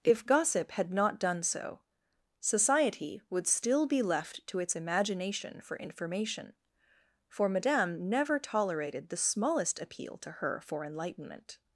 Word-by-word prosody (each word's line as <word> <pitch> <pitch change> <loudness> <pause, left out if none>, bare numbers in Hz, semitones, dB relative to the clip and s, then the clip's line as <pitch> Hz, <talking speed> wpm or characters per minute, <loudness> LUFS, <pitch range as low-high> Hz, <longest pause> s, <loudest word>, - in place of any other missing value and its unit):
If 230 -1 +5
gossip 295 +5 +4
had 190 -3 -2
not 200 +2 +2
done 180 -2 0
so, - - -2 0.6
society 220 - +3
would 180 -1 -3
still 270 +6 +4
be 280 -3 +2
left 165 -7 -2
to 185 - -4
its 180 -1 0
imagination 195 +3 -2
for - - -9
information, 190 +6 -6 0.8
for 205 - +1
madame 190 - +1
never 290 +5 +2
tolerated 185 - -2
the 170 - -7
smallest 280 - +2
appeal - - -11
to - - -12
her - - -4
for 155 -1 -7
enlightenment. 160 +3 -10
200 Hz, 140 wpm, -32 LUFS, 175-240 Hz, 0.8 s, If